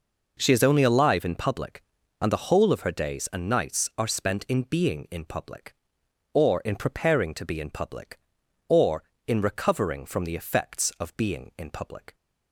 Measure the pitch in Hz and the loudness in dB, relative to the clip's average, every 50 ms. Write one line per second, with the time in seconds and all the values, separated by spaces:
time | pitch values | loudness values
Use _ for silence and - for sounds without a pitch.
0 | _ _ _ _ _ _ _ - - - 131 113 131 131 147 147 135 120 120 127 | _ _ _ _ _ _ _ -2 2 4 4 6 6 6 6 6 4 6 6 6
1 | 147 143 104 85 - 90 85 - - 147 - - 73 - _ - _ _ _ _ | 4 4 2 2 0 -4 -4 -2 -4 -4 -4 -4 -8 -10 _ -20 _ _ _ _
2 | _ _ _ _ - 107 104 - - - 170 190 220 202 135 - - 95 80 - | _ _ _ _ 0 0 0 0 2 2 4 4 6 4 2 0 0 -4 -2 -2
3 | 78 73 71 67 - - - 92 87 95 123 117 78 67 - - - - _ - | -4 -4 -4 -6 -8 -8 -6 -6 -2 -2 -2 -2 -2 -4 -4 -4 -4 -4 _ -6
4 | 113 110 - - _ 95 95 101 - - 127 127 123 _ - 170 180 139 80 73 | -4 -4 -4 -2 _ -2 -2 -2 -2 -2 -2 -2 0 _ -2 0 0 0 0 -4
5 | - _ - 85 78 _ - 76 - - - - _ - _ _ _ _ _ _ | -10 _ -10 -10 -10 _ -10 -10 -10 -10 -16 -16 _ -20 _ _ _ _ _ _
6 | _ _ _ _ _ _ _ 143 156 123 92 87 - 110 101 - - - _ - | _ _ _ _ _ _ _ 4 4 4 4 2 0 -4 -4 -2 -4 -6 _ 0
7 | - 165 160 131 95 78 78 - 85 85 85 80 76 76 - - 80 - 67 60 | 0 2 2 2 2 -2 -4 -8 -6 -6 -6 -6 -6 -8 -6 -8 -8 -8 -8 -14
8 | - _ - _ _ _ _ _ _ _ _ _ _ _ 165 170 135 90 78 78 | -14 _ -20 _ _ _ _ _ _ _ _ _ _ _ 4 6 6 4 0 -4
9 | _ _ _ _ _ - 117 107 98 101 - - - - 185 - 92 82 71 69 | _ _ _ _ _ -2 0 2 2 0 -2 0 0 0 0 2 -2 -2 -2 -6
10 | 67 - - 95 90 82 82 78 - - - - - _ - - - - - _ | -10 -6 -6 -4 -4 -4 -6 -6 -6 -2 -2 -2 -2 _ -6 -4 -4 -4 -4 _
11 | - - _ - 113 104 82 64 64 - _ - 82 73 - - - _ - - | -10 -8 _ -4 -2 -2 -2 -6 -10 -16 _ -12 -12 -12 -10 -12 -12 _ -12 -18
12 | _ - _ _ _ _ _ _ _ _ | _ -20 _ _ _ _ _ _ _ _